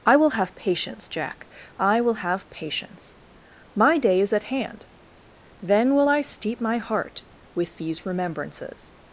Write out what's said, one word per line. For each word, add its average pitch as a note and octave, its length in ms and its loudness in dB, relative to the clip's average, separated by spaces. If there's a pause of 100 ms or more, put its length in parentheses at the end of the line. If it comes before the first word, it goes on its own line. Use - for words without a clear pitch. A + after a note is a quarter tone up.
I B3 100 8
will D4+ 160 6
have A3+ 240 -4
patience, - 520 -4
Jack; - 400 -8 (300)
I G#3 240 2
will A#3+ 140 0
have F#3 340 -4
patience! - 640 -10 (600)
My C4+ 220 4
day F#3+ 220 4
is G3+ 140 2
at G#3 100 0
hand. - 440 -8 (760)
Then G#3+ 320 4
will C#4+ 160 4
I D4 140 2
steep A#3 400 -4
my A3+ 160 -2
heart - 480 -6 (280)
with F3 240 -4
these D#3+ 280 -6
remembrances. E3+ 920 -6 (180)